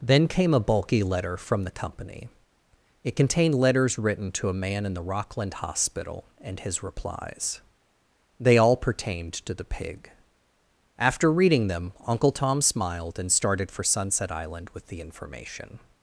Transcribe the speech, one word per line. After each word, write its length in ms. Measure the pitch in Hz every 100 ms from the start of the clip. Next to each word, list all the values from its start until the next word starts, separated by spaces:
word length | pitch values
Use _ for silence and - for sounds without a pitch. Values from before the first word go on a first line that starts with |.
Then 240 | 120 139 160
came 240 | - 180
a 80 | 139
bulky 440 | 104 107 - 117
letter 340 | 95 92 87 90
from 260 | - 107
the 80 | 92
company. 580 | - - - - - - _ _ _ _ _ _ _
It 140 | 131
contained 400 | - 139 165 165
letters 440 | 135 131 131 131 -
written 320 | 110 98 98
to 160 | - 104
a 40 |
man 320 | 95 95 101
in 80 | 101
the 100 | 90
Rockland 520 | 85 98 101 - 98
hospital 720 | - 82 - - - 87 87 - _
and 200 | - 95
his 220 | 104 -
replies. 760 | 95 - - 85 - - - - _ _ _ _ _ _ _ _
They 180 | 123 117
all 200 | 113 127
pertained 560 | - - - 87 85
to 200 | - -
the 120 | 92
pig. 440 | - - 82 80 - _ _ _ _ _ _ _ _ -
After 340 | 123 - 165
reading 360 | 160 185 143 101
them, 260 | 85 90 - -
Uncle 240 | 117 143
Tom 300 | - 135 139
smiled 580 | 139 120 90 85 85 87
and 120 | 92
started 400 | - 107 98 95
for 120 | -
Sunset 480 | 90 110 98 - 95
Island 380 | 80 80 82 92
with 180 | 110 -
the 140 | 87
information. 800 | 82 - - - - - - - - _